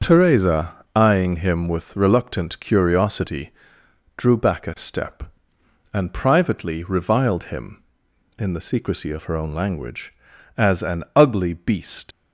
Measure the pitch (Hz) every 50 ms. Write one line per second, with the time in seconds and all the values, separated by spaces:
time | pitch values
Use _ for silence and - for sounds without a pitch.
0 | - - 170 170 180 175 147 107 92 90 80 78 82 85 - - - _ _ 110
1 | 110 110 101 95 92 90 87 80 87 95 85 85 85 85 85 82 - - - 98
2 | 98 95 110 123 117 - - 101 85 80 - _ - - 113 98 90 85 87 87
3 | 101 104 - - 90 - 87 69 73 - _ _ _ _ _ _ _ _ _ _
4 | _ _ _ - - 123 120 113 - 107 85 - - - 80 - - - - -
5 | - - _ _ - - _ _ _ _ _ _ _ _ _ _ _ _ - 104
6 | 92 87 - - - 131 143 175 175 - 107 - - 85 80 82 85 92 95 90
7 | 85 - 107 123 135 120 95 82 - - - 67 57 50 - _ _ _ _ _
8 | _ _ _ _ _ _ _ - 113 95 87 78 - - - 117 - - 90 -
9 | - 76 76 80 - - 82 80 78 78 76 80 95 101 90 73 64 60 - -
10 | - - _ _ _ _ - - - _ _ - 113 98 95 87 90 82 87 85
11 | 78 _ _ 147 151 139 110 98 92 87 85 82 _ - 107 85 - - - -
12 | - - - _ _ _